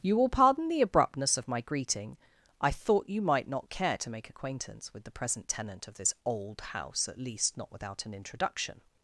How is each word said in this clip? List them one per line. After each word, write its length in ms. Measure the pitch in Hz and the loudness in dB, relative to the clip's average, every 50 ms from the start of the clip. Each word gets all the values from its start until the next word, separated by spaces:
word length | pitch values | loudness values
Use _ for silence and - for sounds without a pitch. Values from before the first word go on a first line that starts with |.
| - | 2
"You 140 | 185 214 | 4 4
will 120 | 226 254 254 | 6 4 4
pardon 380 | - 269 262 269 269 311 320 | 8 8 8 8 8 4 -2
the 140 | 320 339 311 | -2 2 2
abruptness 560 | 247 196 - 165 135 - - 135 135 139 - | 2 6 6 6 6 6 0 -2 0 0 0
of 100 | - 113 | 0 0
my 140 | - 123 120 | -2 -4 -4
greeting? 560 | 120 - 151 139 131 - - 104 104 110 135 _ _ _ _ _ _ _ _ _ | -2 -4 -4 -4 -2 -2 -4 -4 -4 -10 -12 _ _ _ _ _ _ _ _ _
I 120 | - 143 | 2 2
thought 380 | - - - - 214 202 - - | 2 2 4 4 4 4 4 0
you 120 | 196 214 | -4 0
might 260 | 208 170 143 135 - | 2 4 2 2 2
not 220 | - 139 131 - _ | -2 -6 -6 -6 _
care 280 | - - 185 170 113 | -6 -2 -2 -2 -2
to 120 | - - 120 | -2 -6 -8
make 200 | 113 113 - - | -8 -10 -12 -14
acquaintance 640 | - - - 135 135 123 - - 107 107 - - - | -14 -8 -8 -6 -6 -6 -8 -10 -12 -14 -16 -14 -14
with 100 | 107 - | -14 -16
the 80 | - | -14
present 360 | _ - 127 120 - 113 - | _ -6 -4 -4 -4 -4 -4
tenant 400 | - - - 110 104 95 92 - | -6 -6 -4 -4 -8 -10 -12 -14
of 80 | - 104 | -16 -14
this 180 | - 95 - - _ _ | -2 -2 -2 -2 _ _
old 360 | - 117 104 98 104 107 - | -2 -2 -2 -4 -10 -10 -12
house 460 | - - - 95 71 - - - - | -14 -8 -8 -8 -8 -6 -4 -4 -4
at 120 | - - | -4 -4
least 400 | 123 127 127 110 101 - - - | -8 -8 -8 -4 -2 -2 -2 -2
not 140 | - 107 _ | -4 -12 _
without 340 | - 98 110 98 98 - - | -10 -10 -10 -10 -10 -10 -10
an 80 | 110 104 | -10 -10
introduction." 680 | 98 98 - - - - - _ - - - - 107 _ _ _ _ | -10 -12 -14 -4 -4 -4 -2 _ -6 -8 -8 -8 -14 _ _ _ _